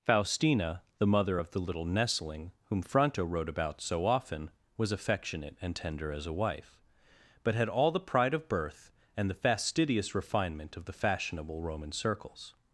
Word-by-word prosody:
Faustina, 105 - +4 0.2
the 105 - +3
mother 100 -3 +4
of 85 0 -3
the 100 - -3
little 85 -2 -4
nestling 85 -4 0
whom 100 -4 -1
Fronto 135 -1 +3
wrote 85 -1 -2
about - - -3
so 85 +2 -1
often, 115 - +1 0.3
was 110 -2 +1
affectionate 95 -7 -3
and 85 -2 -5
tender 75 0 -5
as 75 +1 -6
a 80 - -5
wife, - - -3 0.6
but 115 - +3
had 115 -1 +2
all 155 +8 +4
the 190 - +1
pride 130 -7 +3
of 160 0 -1
birth 75 -2 -3 0.3
and 100 -2 +1
the - - -2
fastidious 120 - +2
refinement 90 -6 -2
of - - -12
the - - -9
fashionable 80 -1 -2
Roman 75 -2 -7
circles. - - -4
95 Hz, 170 wpm, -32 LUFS, 80-115 Hz, 0.6 s, Faustina